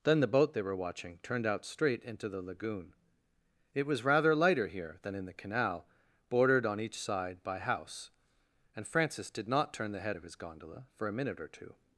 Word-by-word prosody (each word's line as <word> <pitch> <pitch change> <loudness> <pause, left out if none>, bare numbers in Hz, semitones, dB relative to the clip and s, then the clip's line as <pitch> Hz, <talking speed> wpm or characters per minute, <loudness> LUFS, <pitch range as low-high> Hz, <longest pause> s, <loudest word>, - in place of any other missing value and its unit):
Then 155 +1 +6
the 130 - +5
boat 145 +3 +5
they - - -1
were 95 -1 -3
watching 90 -1 -7
turned 125 +3 -3
out 105 -3 0
straight 125 -7 0
into 115 -2 -8
the 95 -2 -7
lagoon. 95 0 -8 0.8
It 140 0 0
was 145 -6 -1
rather 155 +3 +7
lighter 175 +4 +5
here 85 -5 -10
than 100 -1 -6
in 95 -1 -6
the 90 - -13
canal, - - -2 0.4
bordered 130 0 +6
on 105 -1 -1
each 110 0 -6
side 90 -4 -4
by 95 -1 -5
house, - - -4 0.7
and 105 -2 -8
Francis 160 -3 +1
did 110 -2 -8
not 145 +4 +2
turn 110 -2 -4
the 100 - -6
head 105 +1 -4
of - - -13
his 85 -2 -14
gondola 80 - -14
for 110 - -4
a 105 - -4
minute - - -4
or - - -8
two. - - -17
110 Hz, 210 wpm, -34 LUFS, 95-130 Hz, 0.8 s, rather